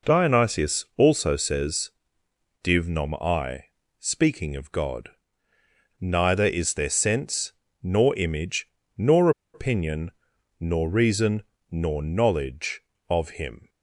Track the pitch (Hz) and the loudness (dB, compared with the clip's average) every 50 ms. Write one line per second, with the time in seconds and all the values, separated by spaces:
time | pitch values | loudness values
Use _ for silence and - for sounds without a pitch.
0 | _ - 151 175 180 156 127 120 120 110 - - 76 78 - - - _ _ - | _ 2 2 4 4 4 4 4 4 2 0 -2 -2 -2 -2 -6 -8 _ _ 6
1 | 131 151 147 - - 78 71 71 - - 76 71 71 73 - - - - _ _ | 6 6 6 4 0 -2 -2 -2 -2 -2 -2 -2 -2 -4 -4 -6 -8 -8 _ _
2 | _ _ _ _ _ _ _ _ _ _ _ _ - 90 87 87 82 87 82 80 | _ _ _ _ _ _ _ _ _ _ _ _ 0 2 2 2 2 0 -4 -4
3 | 73 73 76 - - 85 87 80 67 64 64 69 - _ _ _ _ _ _ _ | -4 -4 -6 -4 -2 -2 0 0 -2 -6 -8 -12 -14 _ _ _ _ _ _ _
4 | - - - _ 160 160 - - 85 76 71 67 65 - - 85 76 67 64 60 | -8 -8 0 _ 2 0 2 -2 -6 -6 -6 -8 -10 -6 -4 -4 -4 -4 -6 -8
5 | - - _ _ _ _ _ _ _ _ _ _ _ _ _ _ _ _ _ _ | -12 -16 _ _ _ _ _ _ _ _ _ _ _ _ _ _ _ _ _ _
6 | 92 90 87 87 90 90 101 95 101 95 - 85 82 - - - 73 73 - - | -4 -2 0 2 2 2 2 4 2 2 2 0 -2 -2 -2 -4 -4 -2 -2 -2
7 | - 107 107 131 - - - - - - _ _ _ _ _ _ - 92 92 104 | 0 0 0 -2 -2 -6 -6 -8 -8 -8 _ _ _ _ _ _ -6 0 2 4
8 | 120 139 - 98 90 82 78 76 80 - - - - _ _ _ _ _ _ - | 4 4 2 0 -2 -2 -2 -4 -6 -4 -6 -8 -8 _ _ _ _ _ _ -2
9 | 98 131 156 175 180 170 147 _ _ _ _ - - 135 120 101 85 78 76 78 | 2 4 4 6 6 4 2 _ _ _ _ -6 -4 -2 0 0 0 -2 -2 -4
10 | 80 90 _ _ _ _ _ _ _ _ _ _ 82 85 85 82 80 80 92 113 | -6 -8 _ _ _ _ _ _ _ _ _ _ -4 -2 0 0 0 0 2 2
11 | 117 113 101 101 113 107 107 107 - _ _ _ _ _ - 82 82 80 76 73 | 2 2 2 2 0 0 0 -4 -6 _ _ _ _ _ -6 -4 -2 -2 -2 -4
12 | 76 78 85 101 120 113 90 76 67 65 65 76 - - - - _ _ _ _ | -4 -4 0 2 2 2 2 0 -4 -6 -8 -10 -10 -10 -10 -12 _ _ _ _
13 | _ _ 87 85 80 - - - 80 65 - - - _ _ _ | _ _ 0 0 0 -4 -8 -10 -10 -10 -10 -14 -20 _ _ _